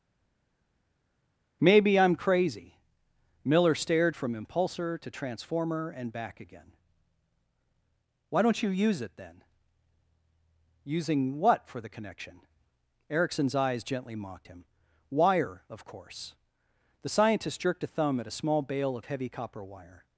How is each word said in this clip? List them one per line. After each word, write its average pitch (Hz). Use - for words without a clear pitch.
"Maybe 196
I'm 185
crazy!" 160
Miller 160
stared 165
from 120
impulsor 165
to 123
transformer 160
and 123
back 110
again. 87
"Why 160
don't 220
you 202
use 190
it, 104
then?" 87
"Using 143
what 190
for 117
the 107
connection?" 90
Erickson's 151
eyes 131
gently 127
mocked 95
him. 90
"Wire, 151
of 110
course!" -
The 139
scientist 214
jerked 180
a 143
thumb 143
at 107
a -
small 151
bale 135
of 104
heavy 131
copper 110
wire. 90